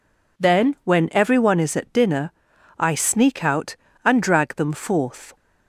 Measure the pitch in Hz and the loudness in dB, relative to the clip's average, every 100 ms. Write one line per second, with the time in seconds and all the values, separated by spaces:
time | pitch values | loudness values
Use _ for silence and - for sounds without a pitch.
0 | _ _ _ _ 180 180 254 285 - 175 | _ _ _ _ 2 2 2 -2 0 0
1 | 165 196 208 254 220 180 156 - - 240 | 2 0 2 2 2 2 0 -4 -4 -2
2 | 226 143 156 _ _ _ _ - 160 151 | 0 -2 -4 _ _ _ _ -4 -4 -2
3 | - 214 269 - 160 143 - - _ _ | -2 2 0 2 -2 -2 -6 -18 _ _
4 | 220 254 190 165 151 - 151 151 - 180 | 0 0 2 0 0 -4 -4 -4 -4 -2
5 | 127 - - - _ _ | -4 -8 -20 -20 _ _